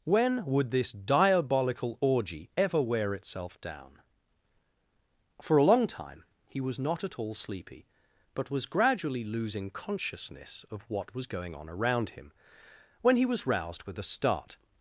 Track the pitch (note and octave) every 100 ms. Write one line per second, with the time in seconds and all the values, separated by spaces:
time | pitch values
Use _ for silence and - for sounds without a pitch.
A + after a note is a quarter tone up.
0 | - G#3 B3 B3+ D#3 C3+ B2+ B2+ A#2+ G#2
1 | G2 C#3+ G3 F#3 C3+ C3+ C3 B2 A#2+ A2+
2 | C3+ C3 F#2 D#2+ - - F#3+ D#3+ A#2+ A#2
3 | G#2 G2 - F#2 F2+ - F2 D2 C2+ C2+
4 | _ _ _ _ _ _ _ _ _ _
5 | _ _ _ - - D3+ D3 B3 A3 -
6 | C#2+ D2 _ _ _ C3+ C3 A2+ C3+ E3
7 | F#3 - A2 G#2+ - G2 - - - _
8 | _ _ _ - C3 C#3 C3 E3+ B3 A#3+
9 | D#3 B2+ G#2+ A2+ A2+ G#2 G2 - - G#2
10 | - - - C#2 C#2+ - - G#2 - G2+
11 | F2+ A#2+ B2+ F#2+ F2+ D2 D#2+ F2 A#2 B2
12 | A2 - C#2+ _ _ - - - _ _
13 | A#3+ B3+ B3 A#3+ C3 G2+ E2 F2 - F2
14 | - - C3 E2 - - _ _